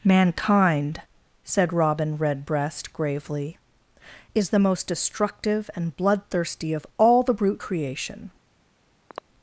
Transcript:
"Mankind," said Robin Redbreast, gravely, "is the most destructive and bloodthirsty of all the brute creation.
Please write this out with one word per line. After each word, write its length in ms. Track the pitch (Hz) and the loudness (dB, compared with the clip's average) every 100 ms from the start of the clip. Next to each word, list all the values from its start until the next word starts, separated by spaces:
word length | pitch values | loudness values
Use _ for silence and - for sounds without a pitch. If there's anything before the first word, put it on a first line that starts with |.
"Mankind," 960 | 196 185 180 - - 202 185 147 143 156 - _ _ _ | 6 4 4 0 2 4 4 2 -2 -6 -14 _ _ _
said 300 | - - 175 | -4 0 0
Robin 440 | 170 156 151 156 151 | 2 0 0 -4 -2
Redbreast, 760 | 151 139 143 151 147 - - | -4 -4 -4 -4 -2 -6 -12
gravely, 640 | - 151 143 - 147 143 - _ _ _ _ - - _ | -6 -4 -4 -6 -8 -8 -12 _ _ _ _ -20 -20 _
"is 160 | 220 196 | -2 2
the 100 | 202 | 2
most 280 | 196 185 - | 2 0 -2
destructive 840 | 170 - - 208 - 214 214 208 | -2 -2 0 -4 -2 -4 -4 -4
and 200 | - 170 | -6 -6
bloodthirsty 800 | - 190 202 _ 175 170 - 160 | 0 0 0 _ -4 -4 -6 -4
of 140 | 156 - - | -4 -6 2
all 260 | 226 240 | 6 6
the 100 | 247 | 4
brute 260 | 220 202 202 | 2 0 -2
creation. 760 | - 175 139 - - - - _ _ _ _ _ _ _ _ - _ _ | -6 -4 -4 -6 -10 -12 -16 _ _ _ _ _ _ _ _ -16 _ _